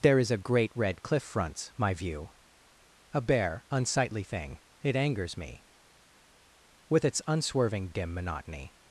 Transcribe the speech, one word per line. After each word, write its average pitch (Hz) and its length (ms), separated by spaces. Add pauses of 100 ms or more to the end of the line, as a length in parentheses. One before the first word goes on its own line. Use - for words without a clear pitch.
There 139 160
is 123 140
a 117 60
great 117 360
red 101 300
cliff 147 180
fronts - 560
my 101 160
view 80 380 (800)
A 143 80
bare, 113 480
unsightly 123 540
thing; 110 360 (220)
it 139 140
angers 131 420
me - 300 (1200)
With 156 160
its - 220
unswerving 117 640
dim 87 260
monotony. 82 600 (160)